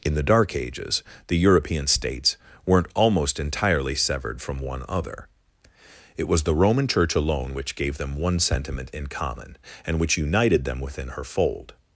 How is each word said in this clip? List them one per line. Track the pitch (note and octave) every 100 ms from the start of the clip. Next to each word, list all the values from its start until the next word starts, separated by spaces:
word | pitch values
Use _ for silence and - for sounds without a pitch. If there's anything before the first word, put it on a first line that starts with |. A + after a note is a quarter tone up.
In | -
the | D2+
Dark | C#2 A2+ G2
Ages | D2 B1+ - - - - - -
the | E2+
European | F#2 F2 - D#2+ C#2
States | - C2 C2 - - - -
weren't | - F#2 E2+
almost | - A2+ F#2 C#2+ -
entirely | D2 - G#2 D#2 C2+
severed | C#2+ - C2+ A1+ A#1+
from | - C#2
one | C2 C2 -
other; | F#2 - - - _ _ _ _ _ - - - -
it | -
was | E2
the | D#2
Roman | D#2 G2 B2+ C#3
Church | G2+ E2+
alone | E2 D2+ D2 C2
which | C2+ C2+
gave | - C#2+ C#2
them | C#2+
one | C#2+ F2 F2
sentiment | - - C#2 C2+ C2
in | D2 C#2
common, | - C2+ A#1 - - - -
and | - D#2+
which | D#2+ -
united | D2 G2 A#2 E2
them | C2 B1+
within | C2+ C#2 C2
her | -
fold. | B1 - E2 G1+ - - _